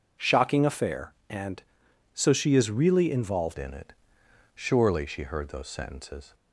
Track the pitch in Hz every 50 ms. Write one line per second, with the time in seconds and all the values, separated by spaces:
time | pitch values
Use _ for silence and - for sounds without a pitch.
0 | _ _ _ _ - - - 123 123 - - 143 143 147 - - 123 90 73 65
1 | - - _ _ _ _ - 98 98 98 92 - _ _ _ _ _ _ _ _
2 | _ _ _ - - 151 135 - - 151 139 131 113 107 104 117 151 180 180 185
3 | 180 160 143 123 117 95 101 90 85 82 - 73 67 67 67 69 - - - _
4 | _ _ _ _ _ _ _ _ _ _ _ - - - 135 123 117 104 87 78
5 | 73 71 - - 73 69 80 76 71 71 - 67 67 - - - - - 67 67
6 | - - - 71 - - _ _ _ _